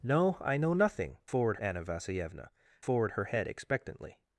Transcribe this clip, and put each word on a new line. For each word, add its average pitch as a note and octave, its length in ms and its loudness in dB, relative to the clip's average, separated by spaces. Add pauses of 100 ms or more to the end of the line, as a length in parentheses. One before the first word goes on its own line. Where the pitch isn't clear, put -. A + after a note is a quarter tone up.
'No, E3 380 4
I C#3 160 0
know D#3+ 160 2
nothing,' F3 520 2
forward A#2+ 320 2
Anna F#2 260 -2
Vassilyevna, E2+ 680 -6 (300)
forward A#2 320 0
her G2+ 140 -2
head G2+ 220 -2
expectantly. - 720 -6 (200)